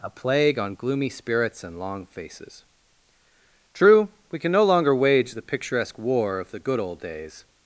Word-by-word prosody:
A - - -9
plague 145 +2 +1
on 100 -3 -4
gloomy 135 +6 -4
spirits 115 -3 -4
and 85 -2 -14
long 95 0 -10
faces! - - -17 1.1
True, 210 +2 +6 0.2
we 165 - -8
can 170 +3 -2
no 205 +3 +5
longer 175 -8 +4
wage 130 -2 +3
the 110 - -12
picturesque - - -5
war 110 -5 -2
of 95 0 -10
the - - -13
"good 130 -2 -3
old 85 -5 -7
days." 80 0 -13
125 Hz, 175 wpm, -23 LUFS, 100-140 Hz, 1.1 s, True